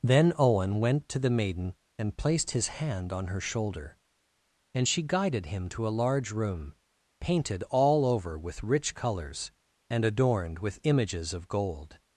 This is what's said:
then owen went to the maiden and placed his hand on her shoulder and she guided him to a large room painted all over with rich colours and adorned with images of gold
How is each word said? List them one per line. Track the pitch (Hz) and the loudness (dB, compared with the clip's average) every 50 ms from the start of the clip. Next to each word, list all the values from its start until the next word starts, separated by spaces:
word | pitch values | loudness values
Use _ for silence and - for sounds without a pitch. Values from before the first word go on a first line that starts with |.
| - | 4
then | 120 127 143 160 170 165 - | 6 6 8 6 6 6 6
owen | 139 127 113 95 92 95 101 107 | 4 6 6 4 2 2 2 2
went | 113 120 135 147 147 - | 2 2 2 2 0 -4
to | - 135 | -4 0
the | 131 127 | 0 2
maiden | 120 117 107 98 87 87 90 92 - _ _ _ _ | 2 2 0 0 -2 -4 -4 -6 -6 _ _ _ _
and | - 110 107 - | -4 -4 -4 -4
placed | - - 147 165 160 - - | -2 0 0 0 0 -2 -2
his | - 123 107 | -2 -2 -2
hand | - - - 151 156 113 92 90 90 | -2 -4 -6 -4 -4 -4 -4 -4 -4
on | 92 92 95 | -4 -4 -4
her | 87 95 95 | -4 -4 -6
shoulder | - - - 113 107 104 90 85 76 - - _ _ _ _ _ _ _ _ _ _ _ _ _ _ _ - | -6 -4 -4 -2 -2 -2 -4 -8 -12 -12 -16 _ _ _ _ _ _ _ _ _ _ _ _ _ _ _ -2
and | 127 127 | 0 0
she | 123 - 175 | 0 0 -2
guided | 160 143 180 185 196 196 135 107 87 | -2 0 0 0 0 0 -2 -2 -4
him | - 101 95 90 90 | -4 -6 -6 -6 -6
to | - 110 113 | -4 -4 -2
a | 110 110 | -2 0
large | 110 120 127 135 139 123 104 | 0 0 0 0 0 -2 -4
room | 107 110 110 104 92 82 76 71 - _ _ _ _ _ _ _ _ _ | -4 -2 -2 -2 -2 -6 -8 -12 -14 _ _ _ _ _ _ _ _ _
painted | - - 175 170 143 - 101 90 - - | -2 0 0 0 0 -2 -4 -6 -4 -2
all | - 127 139 143 151 151 139 | 2 4 4 6 4 4 4
over | 127 123 107 87 85 80 | 2 2 0 -2 -6 -8
with | 78 80 85 - - | -6 -8 -8 -8 -8
rich | - 107 131 147 - - - | -2 0 0 0 0 -4 -8
colours | - - 120 104 90 76 67 69 - - - _ _ _ _ _ _ _ _ | -4 -4 -2 -2 -2 -6 -8 -10 -12 -12 -12 _ _ _ _ _ _ _ _
and | 120 117 113 | 0 2 2
adorned | 113 107 113 131 127 117 98 87 82 82 82 | 2 2 4 4 4 4 2 0 -4 -6 -4
with | 101 104 95 - - | -6 -6 -6 -2 0
images | 151 147 135 113 92 - 85 82 80 92 | 2 4 4 2 0 -2 -6 -4 -6 -6
of | 85 85 | -8 -6
gold | _ - 101 101 95 80 73 71 - - - _ _ _ | _ -2 -2 -2 -2 -6 -8 -12 -16 -20 -20 _ _ _